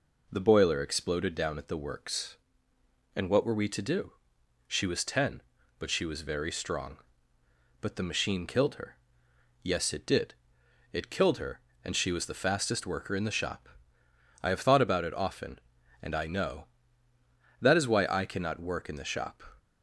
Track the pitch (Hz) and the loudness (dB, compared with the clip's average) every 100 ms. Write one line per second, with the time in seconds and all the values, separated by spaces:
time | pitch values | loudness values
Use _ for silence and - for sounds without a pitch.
0 | _ _ _ 101 95 107 90 71 71 - | _ _ _ 2 8 10 8 4 -2 -4
1 | - 87 92 80 78 76 - 82 71 - | 0 0 0 -2 -2 -4 -6 -6 -6 -8
2 | - - - - _ _ _ _ _ _ | -6 -8 -8 -16 _ _ _ _ _ _
3 | _ - 92 104 113 107 104 - 101 185 | _ -6 2 2 4 0 0 -2 -4 -4
4 | - _ _ _ _ _ _ - 92 87 | -6 _ _ _ _ _ _ -2 -2 -2
5 | - 139 131 - _ _ _ _ 80 - | -2 0 -2 -4 _ _ _ _ -6 -4
6 | 85 76 76 73 80 - - 78 65 65 | -4 -6 -4 -4 -4 -6 -4 -4 -6 -14
7 | _ _ _ _ _ _ _ _ 107 - | _ _ _ _ _ _ _ _ -8 -4
8 | 90 - - 95 85 120 143 - - - | -2 0 0 0 0 2 2 -2 -14 -16
9 | _ _ _ _ _ _ 90 87 - 76 | _ _ _ _ _ _ -2 0 0 -4
10 | - 139 - - _ _ _ _ _ - | 2 2 2 -10 _ _ _ _ _ -8
11 | - - 190 139 67 - _ _ - 95 | -6 2 2 2 -6 -10 _ _ -4 -2
12 | 92 85 - - 92 101 - 120 98 85 | 0 -2 -4 -4 -2 0 -2 -2 -4 -6
13 | - 98 107 - - - - - _ _ | -4 -2 -2 -2 -4 -8 -16 -20 _ _
14 | _ _ _ _ - 95 - 135 110 90 | _ _ _ _ -2 0 4 4 4 0
15 | 82 - 95 - - - _ _ _ - | -2 -4 -4 -4 -12 -14 _ _ _ -14
16 | - 78 80 95 78 - - _ _ _ | -6 -4 -2 -4 -4 -6 -16 _ _ _
17 | _ _ _ _ _ _ 123 165 131 107 | _ _ _ _ _ _ 4 4 4 2
18 | 92 95 95 95 85 78 87 85 - 73 | 4 0 -2 -4 -4 -4 -4 -6 -6 -10
19 | - - - - - - _ _ | -6 -6 -6 -10 -20 -20 _ _